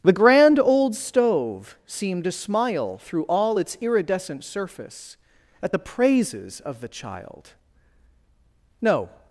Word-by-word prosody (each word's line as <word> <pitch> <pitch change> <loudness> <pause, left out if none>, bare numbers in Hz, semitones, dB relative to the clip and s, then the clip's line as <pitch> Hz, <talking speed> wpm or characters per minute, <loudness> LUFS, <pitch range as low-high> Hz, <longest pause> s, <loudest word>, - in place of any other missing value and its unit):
The 190 +2 +5
grand 280 +6 +8
old 265 -2 +3
stove 225 - -2
seemed 185 -4 -6
to 185 - -3
smile 205 - -3
through 160 - -6
all 210 +5 0
its 175 - -4
iridescent 185 - -3
surface 195 -3 -11 0.4
at - - -6
the - - -1
praises 255 -3 -1
of 140 -5 -12
the 120 - -12
child. - - -15 1.3
No - - 0
205 Hz, 120 wpm, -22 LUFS, 175-245 Hz, 1.3 s, grand